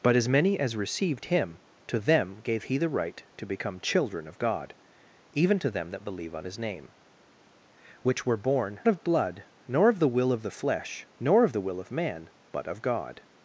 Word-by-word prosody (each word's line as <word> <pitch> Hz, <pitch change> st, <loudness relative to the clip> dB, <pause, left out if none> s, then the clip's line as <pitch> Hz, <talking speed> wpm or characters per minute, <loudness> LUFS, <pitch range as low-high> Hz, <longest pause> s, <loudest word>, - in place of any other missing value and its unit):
But 125 Hz, 0 st, +6 dB
as 120 Hz, 0 st, +4 dB
many 185 Hz, +9 st, +5 dB
as 130 Hz, -5 st, 0 dB
received 125 Hz, -, -1 dB
Him, 145 Hz, -, 0 dB, 0.3 s
to 115 Hz, -, -1 dB
them 105 Hz, -, +3 dB
gave 115 Hz, -1 st, -2 dB
He 130 Hz, -, 0 dB
the 165 Hz, +3 st, +1 dB
right -, -, -3 dB
to -, -, -9 dB
become 95 Hz, -1 st, -5 dB
children -, -, 0 dB
of -, -, -17 dB
God, -, -, -2 dB, 0.6 s
even 180 Hz, +7 st, +4 dB
to 140 Hz, -7 st, -1 dB
them 85 Hz, -4 st, -5 dB
that -, -, -9 dB
believe 85 Hz, -5 st, -8 dB
on 80 Hz, +3 st, -8 dB
His 95 Hz, +4 st, -8 dB
Name: 110 Hz, -5 st, -7 dB, 1.1 s
which 130 Hz, 0 st, +1 dB
were 120 Hz, -3 st, +2 dB
born 115 Hz, -3 st, 0 dB
of 205 Hz, -7 st, +3 dB
blood, 100 Hz, -, +1 dB, 0.2 s
nor 175 Hz, -, +6 dB
of 215 Hz, -6 st, +1 dB
the 155 Hz, -, +6 dB
will 125 Hz, 0 st, +2 dB
of 115 Hz, -3 st, -2 dB
the 105 Hz, -, -6 dB
flesh, -, -, -3 dB
nor 195 Hz, -, +7 dB
of 225 Hz, -, +4 dB
the 105 Hz, -, -1 dB
will 95 Hz, -1 st, -5 dB
of -, -, -17 dB
man, 80 Hz, 0 st, -4 dB, 0.2 s
but -, -, -5 dB
of -, -, -6 dB
God. -, -, -3 dB
120 Hz, 205 wpm, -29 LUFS, 95-155 Hz, 1.1 s, nor